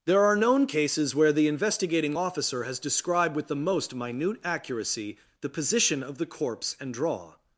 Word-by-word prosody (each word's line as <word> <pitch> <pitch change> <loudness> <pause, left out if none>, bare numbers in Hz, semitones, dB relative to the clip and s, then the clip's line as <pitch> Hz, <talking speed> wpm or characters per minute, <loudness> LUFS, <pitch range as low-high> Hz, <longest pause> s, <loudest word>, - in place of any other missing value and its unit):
There 195 +4 +6
are 210 0 +6
known 250 +6 +4
cases 150 - 0
where 155 +1 +5
the 150 0 +3
Investigating 165 -3 0
Officer 150 -8 -2
has 130 0 -5
described 165 +4 +1
with 150 0 -4
the 150 - -3
most 155 -4 -2
minute 130 - -3
accuracy 120 -10 -4 0.2
the 145 - -5
position 160 - +2
of 145 +2 -12
the 165 - -2
corpse 120 -10 -4
and 130 -2 -9
draw. 115 - -4
150 Hz, 175 wpm, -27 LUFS, 135-175 Hz, 0.2 s, There